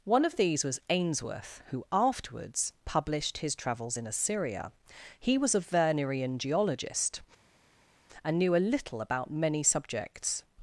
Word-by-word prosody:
One 245 +9 +5
of 340 0 -1
these 155 - +3
was 135 -1 -2
Ainsworth, 160 -9 -1
who 130 -3 -6
afterwards 245 +7 0
published 150 -1 -1
his 150 -4 -1
travels 120 -2 -4
in 115 -1 -6
Assyria; 205 - -1 0.5
he 255 +2 +3
was 270 -6 +4
a 200 - +3
Wernerian 145 -7 +1
geologist, 155 +5 0 1.0
and 155 +2 0
knew 180 -1 +4
a - - +7
little 190 - -1
about 125 +3 -3
many 150 0 0
subjects. - - +1
155 Hz, 135 wpm, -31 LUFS, 130-190 Hz, 1.0 s, a